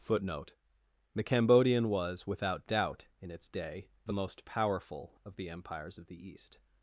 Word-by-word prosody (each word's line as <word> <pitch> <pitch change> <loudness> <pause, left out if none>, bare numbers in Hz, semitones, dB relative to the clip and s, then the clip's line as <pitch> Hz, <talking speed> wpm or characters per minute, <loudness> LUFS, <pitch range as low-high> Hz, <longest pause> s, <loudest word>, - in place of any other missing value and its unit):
Footnote: 100 -4 -2 0.6
The - - -1
Cambodian 125 0 +6
was, 90 -3 -2
without 95 -5 -3
doubt, - - 0 0.2
in 95 - -12
its 85 - -12
day, - - -8 0.2
the 105 - -2
most 95 -2 -5
powerful 105 -4 -3
of 100 - -15
the 95 -3 -8
empires 85 0 -10
of 85 - -17
the 90 - -15
East. 90 +1 -15
95 Hz, 160 wpm, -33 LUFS, 90-110 Hz, 0.6 s, Cambodian